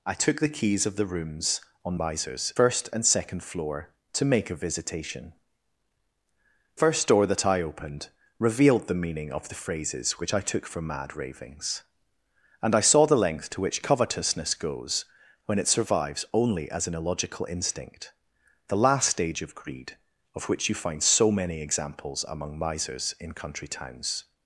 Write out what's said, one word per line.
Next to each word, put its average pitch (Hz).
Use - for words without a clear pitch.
I 98
took -
the 156
keys 104
of 98
the 104
rooms 82
on 90
misers 80
first -
and 113
second 92
floor 76
to 139
make 120
a 90
visitation. 82
First 160
door 104
that 95
I 95
opened 76
revealed 117
the 90
meaning 78
of 73
the -
phrases 76
which 85
I 101
took -
for -
mad 73
ravings; 67
and 110
I 107
saw 151
the 151
length 82
to -
which -
covetousness 104
goes 65
when 104
it -
survives 82
only 107
as 90
an 85
illogical 87
instinct, -
the 101
last 131
stage 82
of 76
greed 65
of -
which -
you 107
find 78
so 110
many 87
examples 73
among 76
misers 78
in 80
country 76
towns. -